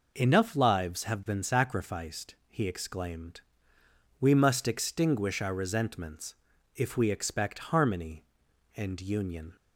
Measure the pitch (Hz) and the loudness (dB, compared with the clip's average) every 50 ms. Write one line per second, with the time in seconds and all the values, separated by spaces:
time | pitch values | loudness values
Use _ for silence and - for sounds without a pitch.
0 | _ _ _ - 127 123 151 208 220 226 - 143 127 117 101 95 92 90 90 - | _ _ _ 2 4 6 6 6 4 4 2 4 4 6 4 4 0 -4 -6 -6
1 | - 110 113 101 98 - 104 98 95 - 127 123 135 131 - 95 87 - 95 85 | -4 -4 -4 -4 -2 -4 -4 -2 -2 2 2 2 2 2 0 -6 -4 -4 -8 -8
2 | 82 80 78 - - - - _ _ _ _ - 110 92 - - - - - 92 | -8 -8 -10 -12 -14 -14 -20 _ _ _ _ -4 -4 -4 -4 -6 -10 -8 -6 -6
3 | 90 87 82 80 82 85 - - _ _ _ _ _ _ _ _ _ _ _ _ | -6 -6 -6 -8 -12 -14 -16 -18 _ _ _ _ _ _ _ _ _ _ _ _
4 | _ _ _ _ 131 139 143 139 135 139 131 - - 123 113 - - - - - | _ _ _ _ 4 6 6 6 6 4 2 0 -2 -4 -4 -2 -6 -6 -2 0
5 | 165 160 147 107 101 98 92 - 104 95 95 92 95 90 101 113 113 104 - - | 2 2 2 0 0 -2 -2 -2 -4 -4 -2 -4 -2 0 0 0 0 0 -4 -8
6 | 87 78 78 - - - - _ _ _ _ _ _ _ _ - 120 - - 123 | -10 -10 -10 -14 -16 -16 -18 _ _ _ _ _ _ _ _ -4 -4 -2 0 0
7 | 117 104 101 - - - - 110 104 101 - - - - - 165 151 123 98 87 | 2 2 0 -2 -4 -4 -2 -2 -2 -2 -4 -10 -6 0 2 4 4 4 2 -2
8 | 85 80 80 78 _ _ _ _ _ _ _ _ _ _ _ - 107 95 92 87 | -6 -8 -12 -14 _ _ _ _ _ _ _ _ _ _ _ -6 -4 -4 -4 -6
9 | 92 95 104 107 98 92 85 82 78 85 82 _ _ _ _ | -4 -2 -2 -2 -2 -4 -6 -8 -10 -14 -18 _ _ _ _